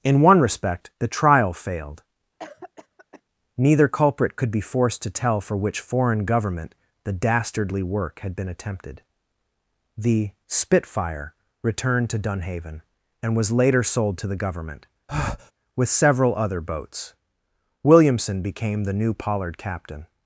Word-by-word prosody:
In 140 +1 +4
one 185 +4 +9
respect 90 - -1
the 120 - -2
trial 135 - +4
failed. 80 -5 -9 1.5
Neither 145 +3 +5
culprit 145 -2 +1
could 130 -4 -2
be 110 -3 -4
forced 125 -3 +1
to 115 - -5
tell 110 +2 -1
for 105 +2 -5
which 105 0 -3
foreign 120 -4 0
government 100 -8 -2 0.3
the 100 - -5
dastardly 105 -2 -1
work 90 -4 -5
had 95 -3 -8
been 95 -1 -7
attempted. 95 +2 -11 1.0
The 110 -2 0 0.2
"Spitfire" 85 - 0 0.3
returned 120 +1 0
to 115 - -2
Dunhaven, 90 -6 -7 0.4
and 115 0 -2
was 115 -1 +1
later 125 +1 +4
sold 105 -4 0
to - - -6
the 100 -1 -5
government, 85 -6 -8 0.9
with 125 -2 +1
several 130 -6 +4
other 100 -5 -3
boats. 80 - -8 0.7
Williamson 135 - +6
became 105 +2 -4
the 100 0 -3
new 110 +2 0
Pollard 95 -5 -5
captain. 75 +2 -11
105 Hz, 135 wpm, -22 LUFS, 95-125 Hz, 1.5 s, one